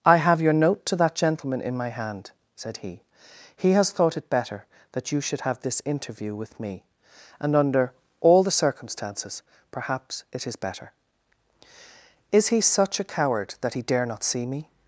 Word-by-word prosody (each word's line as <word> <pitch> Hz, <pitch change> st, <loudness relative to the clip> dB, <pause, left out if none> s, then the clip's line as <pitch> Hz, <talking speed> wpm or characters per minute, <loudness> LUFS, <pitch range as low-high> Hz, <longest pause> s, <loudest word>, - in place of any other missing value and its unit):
"I 170 Hz, +1 st, +9 dB
have 170 Hz, 0 st, +4 dB
your 160 Hz, -1 st, +5 dB
note 160 Hz, +6 st, +3 dB
to 195 Hz, -, +1 dB
that 165 Hz, -3 st, +3 dB
gentleman 155 Hz, -6 st, -1 dB
in 125 Hz, 0 st, -5 dB
my 120 Hz, -1 st, -4 dB
hand," 110 Hz, -4 st, -8 dB, 0.2 s
said -, -, -9 dB
he. -, -, -13 dB, 0.5 s
"He 185 Hz, 0 st, +3 dB
has 200 Hz, 0 st, +4 dB
thought 170 Hz, -5 st, +2 dB
it 155 Hz, -, -9 dB
better 105 Hz, -5 st, -2 dB, 0.3 s
that 130 Hz, -, -5 dB
you 145 Hz, -1 st, 0 dB
should 145 Hz, 0 st, -3 dB
have 130 Hz, -3 st, -3 dB
this 130 Hz, -3 st, -3 dB
interview 120 Hz, -7 st, -6 dB
with 110 Hz, +1 st, -11 dB
me; 100 Hz, -5 st, -9 dB, 0.6 s
and 150 Hz, 0 st, 0 dB
under 135 Hz, -3 st, +3 dB, 0.3 s
all 175 Hz, +3 st, +8 dB
the 195 Hz, -, -1 dB
circumstances 120 Hz, -, -2 dB, 0.3 s
perhaps 130 Hz, 0 st, -6 dB
it -, -, -7 dB
is -, -, -6 dB
better." -, -, -9 dB, 1.4 s
"Is 210 Hz, +1 st, +6 dB
he 230 Hz, -2 st, +3 dB
such 195 Hz, -2 st, +4 dB
a -, -, -1 dB
coward 135 Hz, -, -2 dB
that 125 Hz, -2 st, -3 dB
he 125 Hz, -, -4 dB
dare 125 Hz, +1 st, 0 dB
not 110 Hz, -4 st, -8 dB
see 125 Hz, -1 st, 0 dB
me?" 140 Hz, +5 st, -8 dB
140 Hz, 180 wpm, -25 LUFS, 120-170 Hz, 1.4 s, I